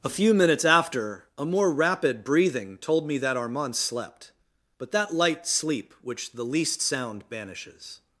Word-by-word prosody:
A - - -3
few 215 +3 +3
minutes 170 -5 +4
after, 160 - +3
a 140 - -5
more 185 +3 +2
rapid 160 - 0
breathing 140 - 0
told 160 0 0
me 145 -2 -3
that 130 -1 -1
Armand 120 +2 -5
slept, 120 0 -4 0.5
but - - -12
that 210 -2 0
light 170 0 +1
sleep 155 -3 -1
which 125 -1 -8
the 120 0 -9
least 160 +6 -1
sound 120 -7 -3
banishes. 105 -6 -13
150 Hz, 160 wpm, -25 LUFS, 120-165 Hz, 0.5 s, minutes